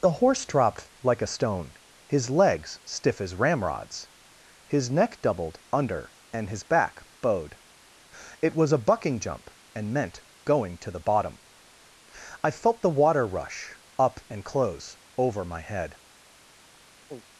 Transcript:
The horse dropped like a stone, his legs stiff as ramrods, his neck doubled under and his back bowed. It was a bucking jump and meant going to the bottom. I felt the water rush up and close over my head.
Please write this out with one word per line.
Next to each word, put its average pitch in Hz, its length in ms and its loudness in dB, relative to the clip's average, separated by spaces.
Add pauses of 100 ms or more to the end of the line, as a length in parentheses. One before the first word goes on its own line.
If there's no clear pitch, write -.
The 175 160 4
horse 254 300 4
dropped 123 420 2 (140)
like 123 180 2
a 104 80 -2
stone, 92 460 -4 (320)
his 127 240 0
legs 135 560 2
stiff - 340 -2
as 92 140 -6
ramrods, 92 720 -2 (560)
his 135 240 0
neck 175 320 0
doubled 87 380 -2 (120)
under 101 400 -2 (220)
and 110 160 -4
his 104 140 -8
back - 420 0 (160)
bowed. 92 380 -2 (840)
It 156 140 0
was 156 160 4
a 147 100 4
bucking 151 380 2
jump - 320 -10 (240)
and 107 180 -4
meant 123 300 -4 (220)
going 107 340 0
to - 120 -10
the 87 120 -10
bottom. 104 380 0 (1040)
I 156 60 2
felt - 300 0
the 165 160 2
water 147 300 4
rush - 480 -8 (240)
up 131 300 2
and 104 160 -10
close 110 520 -4 (200)
over 117 260 0
my 85 160 -8
head. 82 400 -6 (1400)